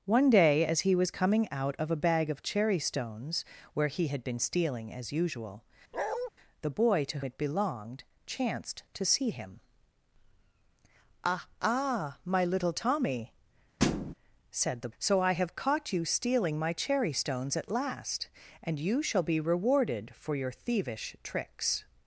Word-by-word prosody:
One 250 +7 +6
day, 165 -7 +7
as 160 -1 +3
he 190 -1 +4
was 180 0 +2
coming 210 +4 +2
out 135 0 -2
of 155 +1 -3
a - - +3
bag 160 -1 +2
of 150 -2 -4
cherry 205 -3 +1
stones, 135 +3 -2 0.3
where 150 0 +2
he 155 +4 -1
had 140 -3 -4
been 120 -1 -4
stealing 125 -7 0
as 125 +1 -8
usual, 120 - -3 1.0
the 150 - -2
boy 205 -4 +3
to 140 0 -5
it 130 -1 -6
belonged 145 - -3 0.2
chanced 255 -4 -3
to 195 - -3
see 255 +7 +5
him. 95 - -8 1.6
"Ah, 180 0 -1
ah! 230 - 0
my 185 0 +2
little 180 -1 +1
Tommy," 225 - -1 1.2
said 125 - +1
the 120 - -7
"so 200 -2 +4
I 185 0 +4
have 180 -1 -2
caught 295 +1 0
you 175 -3 0
stealing 220 -6 +2
my 160 +2 0
cherry 255 - 0
stones 135 0 0
at - - -5
last, 250 +5 -2 0.3
and 165 -3 -3
you 215 - 0
shall 195 - +2
be 160 -1 +1
rewarded 175 - +1
for 150 -2 -4
your 130 -2 -3
thievish 195 - -3
tricks." - - -1
165 Hz, 150 wpm, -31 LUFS, 140-205 Hz, 1.6 s, day